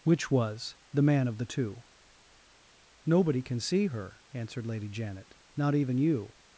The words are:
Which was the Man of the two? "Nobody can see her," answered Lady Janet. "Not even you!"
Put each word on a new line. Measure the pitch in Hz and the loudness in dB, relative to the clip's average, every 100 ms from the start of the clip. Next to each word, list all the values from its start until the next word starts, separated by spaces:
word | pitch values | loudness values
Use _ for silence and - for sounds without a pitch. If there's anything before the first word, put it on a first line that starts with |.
Which | 160 165 - | 4 2 4
was | 135 110 110 - - _ | 2 2 -4 -12 -16 _
the | 139 | 2
Man | 147 143 123 | 4 4 2
of | 110 | -2
the | |
two? | 120 - 113 98 - _ _ _ _ - _ _ _ _ _ _ | -6 -4 -4 -6 -18 _ _ _ _ -20 _ _ _ _ _ _
"Nobody | 156 170 165 127 | 2 4 4 0
can | 131 120 | -2 -6
see | - 185 | 0 0
her," | 202 117 95 - _ | 0 -4 -10 -16 _
answered | 127 113 - | -10 -8 -8
Lady | 113 110 104 | -6 -6 -6
Janet. | 101 110 95 - - _ - | -8 -8 -10 -16 -20 _ -2
"Not | 143 | 0
even | 147 131 127 | 2 2 2
you!" | 156 135 104 - _ | 2 0 -4 -16 _